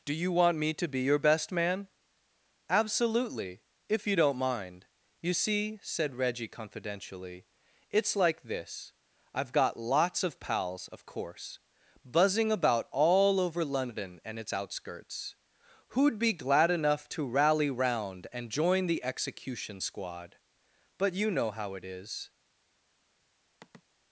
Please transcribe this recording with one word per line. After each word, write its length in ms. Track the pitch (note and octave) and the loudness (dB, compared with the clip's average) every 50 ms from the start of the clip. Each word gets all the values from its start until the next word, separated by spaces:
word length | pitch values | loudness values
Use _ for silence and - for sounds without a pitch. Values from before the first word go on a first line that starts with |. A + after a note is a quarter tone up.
| _ | _
"Do 100 | - D3+ | -4 -2
you 160 | D#3+ F3 F#3 | 0 0 2
want 260 | F3 F3 F3 F3 E3+ | 4 6 4 4 4
me 160 | D#3 D#3 D#3 D#3 | 2 0 -2 0
to 140 | - F3 | -2 -4
be 140 | D3 C3 C3 | -2 0 0
your 180 | B2+ C3+ C#3+ D3 | 4 4 4 4
best 320 | C#3 D3+ D#3 E3 - - | 6 4 4 4 0 -4
man?" 360 | F#3 F3 E3+ F3 F#3 G3 G3 _ _ _ _ _ _ _ _ _ _ _ _ _ _ _ _ - | -2 0 0 0 0 -4 -6 _ _ _ _ _ _ _ _ _ _ _ _ _ _ _ _ 2
"Absolutely, 880 | E3+ G#3 A3 G#3+ - - A#3+ A3+ A3 A#3 B3+ G#3+ C3+ A2+ G2+ F#2 F2+ - _ _ _ _ _ | 2 2 2 2 0 0 0 2 2 0 0 0 -4 -6 -6 -6 -8 -12 _ _ _ _ _
if 200 | _ G3+ G#3 - | _ -2 -2 0
you 80 | G#3 G3 | 0 4
don't 220 | E3+ D#3+ C#3+ C3+ | 4 4 4 4
mind. 500 | B2+ C3 C3 B2+ A2 F#2+ F#2 F2+ F2+ G2+ _ _ _ _ _ _ _ | 2 0 0 0 -2 -4 -8 -12 -16 -20 _ _ _ _ _ _ _
You 140 | - F3 F3 | -4 -2 0
see," 440 | - - G#3+ G#3+ G#3 G#3 G#3+ G#3+ G3+ | 0 0 0 0 0 -2 -4 -8 -10
said 320 | - - - - D#3 C#3+ B2+ | -10 -8 -4 -2 -2 -2 0
Reggie 340 | A#2+ B2+ B2+ A#2+ A#2+ A#2 G2+ | 0 0 0 0 -2 -8 -8
confidentially, 960 | - - A2 G2+ - G#2+ G2 G#2 G2+ G2+ - - G2 F#2 F#2 F#2 F2+ F2+ - _ _ _ _ _ _ _ _ _ | -8 -10 -10 -10 -10 -8 -8 -6 -8 -8 -10 -12 -10 -10 -10 -10 -10 -12 -16 _ _ _ _ _ _ _ _ _
"it's 260 | - G#3 G#3 - - | 0 0 0 0 0
like 260 | G3+ F3+ E3 D#3+ - | 2 2 2 2 -2
this. 520 | - A2+ G#2 F2+ - - - - - - _ _ _ _ _ _ _ _ - | -6 -4 -4 -4 -4 -8 -14 -14 -16 -16 _ _ _ _ _ _ _ _ -6
I've 180 | B2+ C#3 B2 | -6 -6 0
got 260 | B2 D3+ C3 A#2+ - - | 2 4 4 4 0 -4
lots 460 | A#2 A#2 B2+ D3 E3 F3+ - - - | -2 2 4 4 4 2 0 -2 -2
of 160 | E3+ - _ | -2 -4 _
pals, 480 | - - A#2 G#2 F#2+ F2+ F#2 F#2 - - | -4 -2 0 0 0 -2 -4 -8 -10 -14
of 160 | - - _ | -14 -16 _
course, 540 | - - A#2 G2 E2+ F2 - - - - - _ _ _ _ _ _ _ - | -10 -6 -6 -6 -6 -8 -12 -14 -14 -14 -18 _ _ _ _ _ _ _ -20
buzzing 480 | _ C3 A#2+ D#3+ F#3 G3 F#3 A3 A3+ A3 | _ 0 4 4 4 4 4 2 2 2
about 380 | A3 F#3 D3+ C3+ A#2+ A#2 - _ | 2 4 4 4 4 4 0 _
all 480 | - C3 D3+ E3 F3+ G3 G3 G3+ G3 F#3+ | 0 2 4 4 6 6 6 4 4 2
over 220 | F#3 F3 D#3 F3 | 0 0 0 -2
London 600 | E3 C#3+ C#3 C3+ C3 B2 A2 G#2+ G2 F2+ F2+ E2+ _ | -2 0 0 -2 -2 -2 -4 -6 -6 -6 -8 -12 _
and 160 | A2+ A2 A2+ | -8 -8 -8
its 140 | A2 - A2 | -6 -4 -4
outskirts, 800 | G2 G2+ - - - _ G2 F2 E2+ - _ - - - - - _ _ _ _ _ _ _ - - _ _ | -4 -4 -4 -8 -10 _ -10 -12 -12 -12 _ -12 -10 -10 -12 -14 _ _ _ _ _ _ _ -20 -20 _ _
who'd 300 | - B3 C#4+ D4 A3+ G#3 | 2 4 4 4 4 2
be 140 | A#3 A3+ | 0 0
glad 380 | G3 D#3 C3 C3 C#3 D3 E3 E3+ | 0 0 0 4 4 4 6 4
enough 360 | F3 E3 D3+ D3 D3 C#3+ - _ | 2 2 2 2 2 0 -2 _
to 180 | - - D3 B2 | -6 -4 -4 0
rally 420 | A#2 C3+ D3 D3+ D#3 D#3 D3+ C#3+ | 2 4 4 4 4 4 2 0
round 560 | C3 A#2 B2+ B2+ A#2+ A2+ G#2 G2 F#2+ F#2 F2+ - | 0 0 0 0 0 0 -2 -4 -8 -10 -12 -10
and 180 | - B2 A#2+ A2+ | -8 -8 -8 -4
join 360 | - C#3 D#3 F3 F#3 F#3+ F#3 | -2 0 2 2 2 2 2
the 180 | F3 E3+ C#3+ - | 0 -2 -2 -2
execution 800 | B2+ B2+ - - - - - - C3+ B2+ - - - G2+ F#2+ | -4 -4 -4 -6 -8 -8 -8 -8 -8 -8 -8 -8 -10 -8 -8
squad; 560 | - - - G#2 F#2+ F2+ F2 F2 F2 F2+ - _ _ _ _ _ _ _ _ _ _ _ _ | -8 -8 -6 -6 -8 -6 -8 -10 -12 -14 -18 _ _ _ _ _ _ _ _ _ _ _ _
but 160 | _ F#3+ G3 | _ -2 0
you 180 | E3+ F#3+ G#3+ A3 | 0 0 0 0
know 200 | F#3 C#3 A#2+ A2 | 2 0 0 -2
how 240 | G2 A2 G#2+ G2 F#2+ | -2 -4 -6 -6 -6
it 100 | F#2+ F2+ | -8 -8
is. 460 | F#2 F#2 F#2 G2 G#2 - - - - _ _ _ _ _ _ _ _ _ _ _ _ _ _ _ _ _ _ _ _ _ _ _ _ _ _ - _ - - _ _ _ _ _ _ | -8 -10 -10 -10 -10 -12 -12 -12 -14 _ _ _ _ _ _ _ _ _ _ _ _ _ _ _ _ _ _ _ _ _ _ _ _ _ _ -20 _ -20 -20 _ _ _ _ _ _